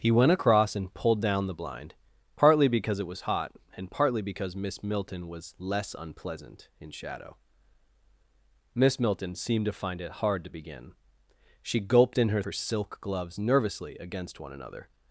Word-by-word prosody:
He 115 - +3
went 120 +6 +7
across 110 - +5
and 95 -2 -5
pulled 115 -1 +1
down 100 -3 +1
the 95 - -4
blind, - - -10 0.4
partly 150 -1 +8
because 110 -4 0
it 100 - -2
was 90 +1 -8
hot - - -1 0.2
and 95 0 -10
partly 125 -7 +2
because 95 -2 -6
Miss 95 -1 -6
Milton 100 -4 -5
was 85 0 -12
less 100 +2 -4
unpleasant 80 -2 -11
in 75 - -15
shadow. - - -11 1.4
Miss 135 +2 +4
Milton 95 -6 -1
seemed 110 -3 -1
to 105 - -1
find 90 -2 -6
it 90 +5 -9
hard 100 -5 0
to - - -11
begin. 75 -6 -14 0.7
She 115 - -1
gulped 125 +4 +5
in 115 -3 +4
her 105 -1 +1
her 100 +1 -6
silk 105 -3 -4
gloves 90 -2 -6
nervously 115 -1 +1
against 90 -1 -9
one 70 -3 -12
another. 70 -1 -13
100 Hz, 170 wpm, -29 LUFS, 90-115 Hz, 1.4 s, partly